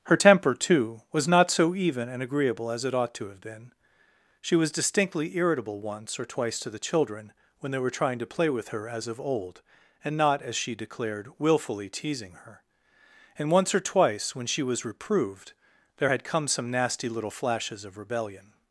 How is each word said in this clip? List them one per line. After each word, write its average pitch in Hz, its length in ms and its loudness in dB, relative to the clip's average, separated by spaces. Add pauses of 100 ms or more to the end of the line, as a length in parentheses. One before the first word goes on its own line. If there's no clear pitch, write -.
Her 170 140 6
temper, 180 380 8
too, 113 480 2 (100)
was 151 160 0
not 175 240 6
so 175 240 2
even 139 340 -2
and 127 140 -6
agreeable 120 480 0
as 117 140 -6
it 127 80 -2
ought 123 220 0
to 104 120 -10
have 98 140 -18
been. 110 300 -16 (680)
She - 140 0
was 160 160 4
distinctly 180 640 -2
irritable 123 460 -2
once 107 360 -10
or 123 80 -6
twice 117 340 -4
to 123 100 -8
the 107 100 -12
children, 110 540 -2 (260)
when 139 140 -6
they 135 40 -2
were 127 120 0
trying 127 300 -2
to 117 60 -4
play 165 220 0
with 123 220 -2
her 110 180 -6
as 117 200 -8
of 117 120 -8
old, 117 420 -6 (400)
and 147 140 -4
not, 147 260 2
as 120 140 -8
she 120 200 -4
declared, 107 520 -6 (100)
wilfully 139 520 2
teasing 117 440 -8 (120)
her. 110 160 -20 (760)
And 151 140 0
once 185 240 4
or 185 60 4
twice 131 520 2
when 123 120 -8
she 143 180 -2
was 123 220 -2
reproved, 107 640 -2 (460)
there 139 120 2
had 131 160 0
come 156 240 -2
some 123 220 -4
nasty 123 400 -2
little 110 220 -4
flashes 113 520 -4
of 95 140 -14
rebellion. 104 560 -8 (180)